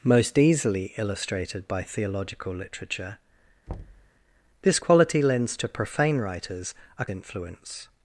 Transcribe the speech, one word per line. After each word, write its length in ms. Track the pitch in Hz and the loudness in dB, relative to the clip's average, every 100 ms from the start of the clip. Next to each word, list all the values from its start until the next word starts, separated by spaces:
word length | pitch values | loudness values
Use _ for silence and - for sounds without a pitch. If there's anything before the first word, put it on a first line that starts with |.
Most 360 | 127 120 113 143 | 6 6 6 4
easily 540 | 151 156 120 95 95 - | 6 4 2 -2 -4 -6
illustrated 680 | 104 95 - 98 90 98 - | -4 -4 -4 -4 -4 -8 -6
by 160 | 95 | -6
theological 720 | 87 - 101 98 98 - 95 | -6 -4 -4 -4 -6 -8 -8
literature, 640 | 92 95 - 95 - 92 104 _ _ _ _ - - - - _ _ _ _ _ _ | -8 -10 -14 -10 -8 -10 -14 _ _ _ _ -14 -14 -14 -20 _ _ _ _ _ _
this 160 | 190 170 | 0 2
quality 460 | - 170 165 156 | 6 6 6 4
lends 340 | 139 123 120 - | 2 2 0 -4
to 120 | 117 | -8
profane 500 | - 107 - 151 143 | -6 -4 0 0 2
writers 560 | 101 87 - 90 90 - - - | -2 -6 -8 -10 -10 -14 -20 -10
a 80 | 127 | -8
influence. 800 | 95 - 101 87 85 - - - _ | -8 -8 -10 -10 -12 -16 -18 -18 _